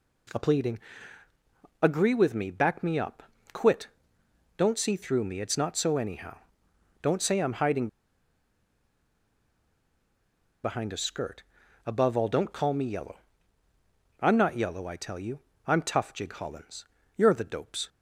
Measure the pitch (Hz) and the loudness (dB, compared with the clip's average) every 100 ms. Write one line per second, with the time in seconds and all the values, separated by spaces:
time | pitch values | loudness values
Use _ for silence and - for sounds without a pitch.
0 | _ _ - - - 147 123 117 - - | _ _ -8 -2 2 2 0 -6 -14 -20
1 | - - - _ _ _ - _ 160 151 | -20 -20 -20 _ _ _ -20 _ 2 4
2 | 214 247 165 113 95 92 147 - 170 156 | 2 4 4 2 -4 2 0 2 -2 -2
3 | - - - _ - - 226 - - _ | -4 -8 -20 _ -16 4 4 4 -6 _
4 | _ _ _ _ _ - 196 226 - 196 | _ _ _ _ _ 0 0 2 -2 -2
5 | - 127 101 92 104 - 156 - 165 147 | 0 0 0 -6 -4 -2 -2 0 0 0
6 | 110 85 87 - _ _ _ _ _ _ | -2 -6 -12 -16 _ _ _ _ _ _
7 | 139 185 - 196 147 120 147 139 113 _ | -2 0 0 0 0 0 2 2 -2 _
8 | _ _ _ _ _ _ _ _ _ _ | _ _ _ _ _ _ _ _ _ _
9 | _ _ _ _ _ _ _ _ _ _ | _ _ _ _ _ _ _ _ _ _
10 | _ _ _ _ _ _ 113 120 107 92 | _ _ _ _ _ _ -8 -6 -6 -6
11 | - - 117 - _ _ _ _ - 113 | -8 -6 -8 -8 _ _ _ _ -6 0
12 | 127 120 113 139 190 - 147 139 131 98 | 2 2 2 0 0 -2 -2 0 -2 -4
13 | 71 - _ _ _ _ _ _ _ _ | -8 -16 _ _ _ _ _ _ _ _
14 | _ _ 139 226 190 120 101 87 90 87 | _ _ 4 4 2 0 -4 -4 -10 -10
15 | - 90 104 143 _ _ - 160 160 139 | -8 -8 -8 -10 _ _ 0 0 2 -2
16 | - - 92 - 80 78 - - - _ | -2 -10 -10 -8 -10 -10 -16 -20 -20 _
17 | _ - 220 160 95 78 - - - _ | _ 4 4 4 -2 -6 -8 -10 -10 _